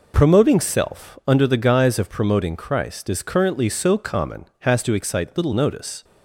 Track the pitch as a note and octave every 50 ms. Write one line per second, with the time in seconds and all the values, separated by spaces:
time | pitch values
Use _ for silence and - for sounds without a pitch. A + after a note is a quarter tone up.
0 | _ _ - - D3 D3+ E3+ G3 A3 D4+ C4+ E3 - - - A2+ - - - -
1 | - - - - _ - C3+ C3+ C#3 B2+ C3 A#2 A2+ B2 B2 C3 C3 B2+ A#2 -
2 | G2 - - - A2 G#2 G#2 G2+ F#2 E2+ E2 - - - C#3+ A#2+ C#2 - - -
3 | - - F#2+ - - - - F3+ F#3+ F#3+ D#3+ - B2 G#2 - - - F3+ G3 G#3+
4 | - - - G2+ D#2 B1+ G#1+ G#1+ - _ _ _ - B2+ B2 A#2 - - A2 G2+
5 | - - - F#2 E2+ - _ - E3+ D#3 G#2 A2 D3 C#3 - - - - - -
6 | _ _ _ _